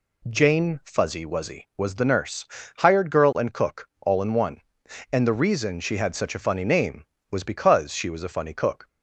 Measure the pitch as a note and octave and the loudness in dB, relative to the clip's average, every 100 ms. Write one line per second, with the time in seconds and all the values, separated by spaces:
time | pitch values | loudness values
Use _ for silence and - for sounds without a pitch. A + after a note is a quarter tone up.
0 | _ _ A#2+ A2+ D3 D#3 E3+ D#3 - - | _ _ -8 2 4 4 0 -4 -4 0
1 | E2+ E2 D#2+ E2 D2+ C#2 - - G2+ G2 | 0 -2 -4 -6 -6 -14 -14 -4 -4 0
2 | B2 A#2+ - - - - - - E3+ G3 | 2 2 0 -12 -14 -18 -18 2 4 4
3 | F3 D3+ C#3+ - A#2+ - A2+ - - _ | 2 4 4 4 -4 0 -2 -2 -20 _
4 | - F#2+ G2+ A2+ F#2+ C#2+ _ _ _ - | -2 0 0 0 -2 -4 _ _ _ -20
5 | - C3 A#2+ A2 F#3 F3+ G#2+ F2 - G2+ | -2 2 2 2 0 0 -4 -6 -4 -2
6 | G#2 - G#2 - A2 F#2+ F#2+ F3 G#2 C#2+ | -2 -2 -6 -2 -2 0 0 2 0 -6
7 | - _ _ G2 F#2 G2 F#3+ B2 D2 - | -20 _ _ -6 -6 2 4 4 2 -6
8 | F2+ E2 F2+ F2+ D#2+ D#2+ G#2 - - _ | -6 -6 -8 -8 -8 -4 -4 -4 -20 _